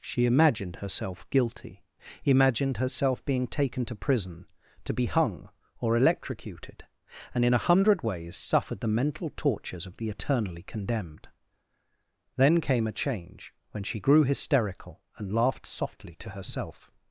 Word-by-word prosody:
She 120 Hz, -, 0 dB
imagined 120 Hz, -, +3 dB
herself 95 Hz, -2 st, -4 dB
guilty 125 Hz, -4 st, -2 dB, 0.4 s
imagined 135 Hz, -2 st, +3 dB
herself 130 Hz, +1 st, 0 dB
being 130 Hz, -2 st, 0 dB
taken 130 Hz, -1 st, -2 dB
to 120 Hz, -, -6 dB
prison, 95 Hz, -, -2 dB, 0.4 s
to -, -, -2 dB
be 125 Hz, -, -1 dB
hung 100 Hz, -, -1 dB, 0.3 s
or 115 Hz, 0 st, +1 dB
electrocuted, 125 Hz, +3 st, -1 dB, 0.5 s
and 120 Hz, 0 st, +3 dB
in 120 Hz, -, +4 dB
a 120 Hz, -, +3 dB
hundred 195 Hz, +1 st, +4 dB
ways 85 Hz, -6 st, -4 dB
suffered -, -, +1 dB
the -, -, -3 dB
mental 145 Hz, -, -1 dB
tortures 100 Hz, -, -2 dB
of 90 Hz, -, -14 dB
the 110 Hz, -1 st, -4 dB
eternally 105 Hz, -6 st, -2 dB
condemned. 100 Hz, -7 st, -6 dB, 1.1 s
Then 145 Hz, +6 st, +6 dB
came 130 Hz, -7 st, +1 dB
a -, -, -3 dB
change, 100 Hz, -5 st, -5 dB, 0.2 s
when 105 Hz, -, -7 dB
she 110 Hz, -, -3 dB
grew 145 Hz, +9 st, +6 dB
hysterical 130 Hz, -7 st, 0 dB
and 100 Hz, 0 st, -5 dB
laughed 120 Hz, +3 st, +1 dB
softly 85 Hz, -, -2 dB
to 110 Hz, +5 st, -9 dB
herself. 95 Hz, -1 st, -4 dB
120 Hz, 145 wpm, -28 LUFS, 100-135 Hz, 1.1 s, Then